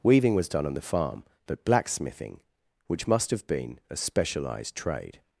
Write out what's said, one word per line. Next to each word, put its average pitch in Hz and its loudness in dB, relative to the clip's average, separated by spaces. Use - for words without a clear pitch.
Weaving 123 6
was 90 0
done 73 0
on 71 -2
the 69 -4
farm, 71 -2
but - -8
blacksmithing, 69 -2
which - -2
must 113 2
have 110 -4
been 62 -4
a - -10
specialized 67 -2
trade. 53 -6